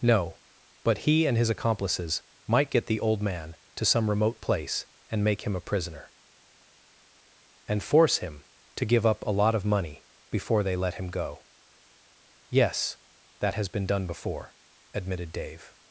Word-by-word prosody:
"No, 115 -8 +3 0.5
but - - +3
he 155 +1 +4
and 120 - +2
his 115 -1 +3
accomplices 100 -7 0 0.2
might 140 0 +3
get 120 - +2
the 110 -1 +1
old 110 -1 +1
man 85 -6 -4 0.2
to - - -2
some 110 -2 +5
remote 105 +2 +1
place - - -1 0.2
and 105 -2 0
make 105 -1 +2
him 100 - -2
a 90 - -4
prisoner." 85 -3 -4 1.5
"And 105 -1 -1
force 160 +6 +6
him 75 -5 -9 0.3
to - - -1
give 115 0 +4
up 110 -1 +3
a 105 - 0
lot 105 +3 +4
of 105 -3 0
money 95 -8 -1 0.3
before 110 -2 +1
they 95 -2 -1
let 90 -1 -1
him 95 - -6
go." 90 - -6 1.1
"Yes, - - +2 0.4
that - - +1
has 105 -2 -2
been 100 +1 -3
done 100 -1 0
before," 85 -2 -7 0.4
admitted 90 -4 -5
Dave. - - -9
105 Hz, 160 wpm, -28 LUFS, 90-110 Hz, 1.5 s, force